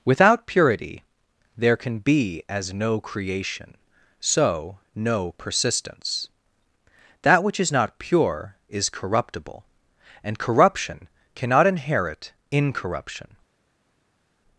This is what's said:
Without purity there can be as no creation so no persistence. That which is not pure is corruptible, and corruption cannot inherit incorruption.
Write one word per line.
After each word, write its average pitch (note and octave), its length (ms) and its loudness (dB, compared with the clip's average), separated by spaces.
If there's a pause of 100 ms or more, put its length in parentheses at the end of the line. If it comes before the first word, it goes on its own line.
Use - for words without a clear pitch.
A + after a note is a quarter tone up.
Without F#3+ 440 4
purity C3+ 560 0 (540)
there A#2 200 4
can A#2 220 -6
be G#2+ 500 0
as F#2+ 240 -6
no A2 260 -2
creation F#2+ 760 -8 (460)
so F#2 560 0 (180)
no G#2+ 380 -2
persistence. - 960 -6 (960)
That F3 200 4
which G3+ 160 -2
is F#3 120 -2
not A#2+ 280 -2
pure G2 560 0 (120)
is G2+ 220 -4
corruptible, - 760 -4 (600)
and G#2+ 140 -6
corruption B2 680 2 (280)
cannot C3 300 4
inherit C3 680 -2 (180)
incorruption. B2+ 840 -4 (1200)